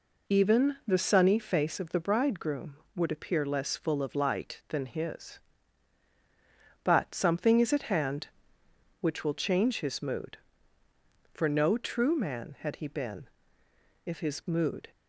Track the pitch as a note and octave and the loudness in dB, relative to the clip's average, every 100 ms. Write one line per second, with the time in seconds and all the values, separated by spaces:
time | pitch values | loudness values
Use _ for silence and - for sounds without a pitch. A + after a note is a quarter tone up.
0 | _ _ _ G3 G3 A3+ C#4 C#4 - F#3 | _ _ _ 2 6 4 4 0 0 0
1 | - G3 F#3 A3 - E3 D#3 - E3+ F3 | 4 6 6 4 2 0 0 -4 -4 -2
2 | E3 A3 C#4+ G3 D#3+ C#3 D3 C#3 _ - | 0 0 0 -2 -4 -4 -8 -14 _ -4
3 | E3 D#3 - E3 C#3+ C#3+ C#3 - - C#3+ | -4 -4 -2 -2 0 -2 -4 -6 -2 -2
4 | C3+ C#3+ C#3 G2+ - - _ D3+ C3 D#3+ | -2 0 0 -2 -6 -14 _ -6 -4 -4
5 | D#3+ - - - _ _ _ _ _ _ | -6 -8 -14 -20 _ _ _ _ _ _
6 | _ _ _ _ _ _ - _ - E3 | _ _ _ _ _ _ -20 _ 4 4
7 | - - F3+ E3+ A3+ A#3 A#3 C#4+ - F3 | 2 0 2 4 4 4 4 0 0 -2
8 | C#3 C#3+ - _ _ _ _ _ _ _ | -2 -6 -10 _ _ _ _ _ _ _
9 | E3 - D3+ D3 - F#3 A#3+ - C#3+ - | -4 -2 -4 -4 0 2 2 0 -6 -6
10 | C#3+ G2+ - - _ _ _ _ _ _ | -6 -6 -8 -16 _ _ _ _ _ _
11 | _ _ _ - D#3 D3 D#3 A#3 - - | _ _ _ -4 0 2 2 0 -4 0
12 | B3 E4 D#3+ A#2+ - C#3 D#3 - C#3+ D3+ | 0 2 -2 -4 -10 -8 -8 -6 -8 -6
13 | A#2+ G2 B2 _ _ _ _ _ _ _ | -6 -8 -14 _ _ _ _ _ _ _
14 | - E3 D#3 C#3 - E3 D#3+ - - _ | -10 -4 -4 -4 -4 0 0 -2 -14 _